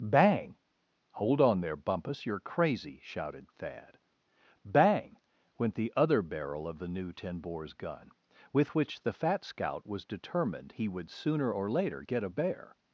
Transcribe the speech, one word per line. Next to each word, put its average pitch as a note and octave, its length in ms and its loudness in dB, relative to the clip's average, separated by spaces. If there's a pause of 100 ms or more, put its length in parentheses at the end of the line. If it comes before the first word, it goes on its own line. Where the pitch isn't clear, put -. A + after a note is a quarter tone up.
"Bang!" C#3 520 6 (560)
"Hold B2 280 0
on A2+ 220 6
there, D#2+ 140 -2
Bumpus, F2 500 -4
you're G#2 140 -2
crazy!" C3 640 -2
shouted D2+ 480 -8
Thad. - 480 -12 (680)
"Bang!" D3 520 4 (420)
went A#2 160 0
the A2+ 200 -2
other C#3+ 280 4
barrel D2+ 440 -6
of D#2 120 -8
the F2+ 80 -6
new F2+ 260 -4
ten F2+ 240 -8
bores D#2+ 360 -8
gun, - 360 -10 (420)
with C#3+ 220 2
which - 280 0
the A2+ 120 -2
fat F3 320 0
scout D2+ 420 -6
was G2+ 200 -6
determined F#2+ 680 -4
he A2 160 -4
would F2+ 220 -4
sooner C#3+ 420 0
or G2+ 180 -2
later A#2+ 340 -2
get A2+ 220 -2
a G2 60 -4
bear. C#3+ 480 -4 (180)